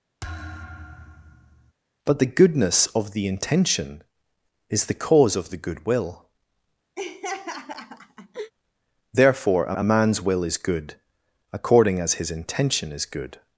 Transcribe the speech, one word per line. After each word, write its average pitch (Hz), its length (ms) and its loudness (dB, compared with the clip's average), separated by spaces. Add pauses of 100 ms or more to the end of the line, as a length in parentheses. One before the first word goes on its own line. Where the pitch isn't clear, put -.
(2000)
But 143 140 4
the 131 60 4
goodness 131 640 4
of 104 240 -4
the 101 160 -2
intention 95 760 -2 (680)
is 107 160 0
the - 80 -4
cause 135 420 4
of 92 140 -6
the 92 80 -10
good 82 280 -10
will. 107 400 -4 (3000)
Therefore 120 520 4
a 95 100 -4
a 95 100 -2
man's 110 400 2
will 90 220 0
is 82 140 -4
good, 78 380 -4 (560)
according 104 480 4
as 85 140 -2
his 82 160 -4
intention 80 600 -4
is 73 140 -8
good. 65 320 -10 (200)